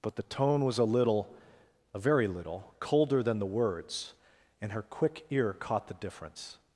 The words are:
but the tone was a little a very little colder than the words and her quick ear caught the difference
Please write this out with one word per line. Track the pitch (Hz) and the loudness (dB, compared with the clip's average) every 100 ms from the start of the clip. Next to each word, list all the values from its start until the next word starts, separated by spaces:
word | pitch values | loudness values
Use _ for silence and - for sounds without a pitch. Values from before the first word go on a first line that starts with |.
but | 110 | -6
the | - | -8
tone | - - 139 147 | -10 0 2 2
was | 135 120 | 2 2
a | |
little | 113 120 117 107 98 - - - _ _ _ | 4 4 4 2 -2 -14 -20 -20 _ _ _
a | 101 | -2
very | 117 151 104 | 2 4 2
little | 90 82 90 - _ | -2 -8 -10 -12 _
colder | - 151 147 135 | 2 4 4 2
than | 117 110 | 2 0
the | |
words | 98 107 113 85 - - - - _ _ _ _ | -2 0 0 -2 -8 -12 -12 -18 _ _ _ _
and | 107 | -6
her | 107 | -6
quick | - - 160 160 - | -8 -2 -2 -2 -4
ear | 139 113 | 0 0
caught | 95 - 110 - | -2 -2 -2 -4
the | |
difference | 95 95 - 78 - - - _ | -10 -10 -10 -16 -14 -18 -18 _